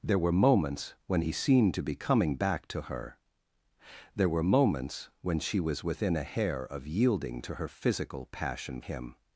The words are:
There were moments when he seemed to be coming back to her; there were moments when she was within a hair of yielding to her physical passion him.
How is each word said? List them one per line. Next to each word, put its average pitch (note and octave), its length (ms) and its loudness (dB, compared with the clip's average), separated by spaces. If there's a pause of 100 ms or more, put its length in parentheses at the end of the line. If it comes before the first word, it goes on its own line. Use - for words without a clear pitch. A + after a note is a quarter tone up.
There G#2 140 0
were F2 140 2
moments F2+ 640 2 (100)
when F2+ 160 2
he D#2 100 -2
seemed A#2+ 440 4
to E2 80 -4
be C#2+ 120 -4
coming F2+ 400 2
back F#2 340 -2
to - 140 -6
her; A#1 360 -8 (960)
there G2 140 2
were E2 120 2
moments F2+ 680 2 (120)
when E2+ 180 0
she F#2+ 200 -2
was D#2+ 240 -2
within F2 320 0
a D2+ 80 -2
hair D#2 420 -2
of C#2 220 -10
yielding D#2 560 0
to - 120 -8
her D#2+ 120 -4
physical D2 640 -4
passion C2 500 -6
him. B1 380 -10 (180)